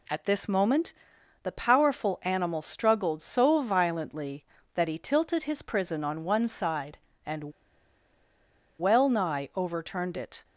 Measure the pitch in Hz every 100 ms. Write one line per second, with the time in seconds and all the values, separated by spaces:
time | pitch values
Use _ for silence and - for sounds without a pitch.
0 | - 151 - 202 - 190 208 294 339 _
1 | _ _ _ _ 185 - - 262 294 -
2 | 208 180 185 185 175 160 - - 220 220
3 | 185 156 - - 269 311 247 185 175 165
4 | 156 156 143 139 _ _ _ - 165 160
5 | - 294 330 330 - 302 - 208 180 156
6 | 147 156 165 214 233 - 170 156 143 -
7 | _ _ - 156 147 - _ _ _ _
8 | _ _ _ _ _ _ _ - 180 233
9 | 277 233 185 143 139 - 180 170 160 185
10 | 180 165 117 - _